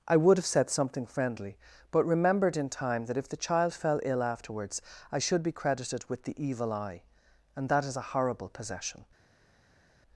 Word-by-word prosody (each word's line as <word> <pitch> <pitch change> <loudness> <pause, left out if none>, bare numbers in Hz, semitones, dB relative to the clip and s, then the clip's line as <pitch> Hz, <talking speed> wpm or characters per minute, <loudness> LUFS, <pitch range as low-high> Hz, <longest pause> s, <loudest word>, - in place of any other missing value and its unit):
I 165 - +7
would 190 +5 +9
have 185 - -1
said - - +4
something 135 -3 0
friendly, 110 -5 -4 0.3
but 160 - +5
remembered 180 +1 +4
in 140 -2 -1
time 120 -3 -2
that 125 +2 -4
if 135 0 -2
the 150 - -8
child 170 +2 +2
fell 155 -4 0
ill 130 -2 0
afterwards 110 -4 -5 0.3
I 145 - 0
should 175 +5 +2
be 165 - 0
credited 130 -5 -3
with 125 - -6
the - - -8
Evil 120 -5 -2
Eye, 100 -4 -6 0.5
and 135 -1 -5
that 145 0 +4
is 135 -1 -5
a 130 - -4
horrible 125 -8 -2
possession. - - -8
135 Hz, 185 wpm, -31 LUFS, 120-160 Hz, 0.5 s, would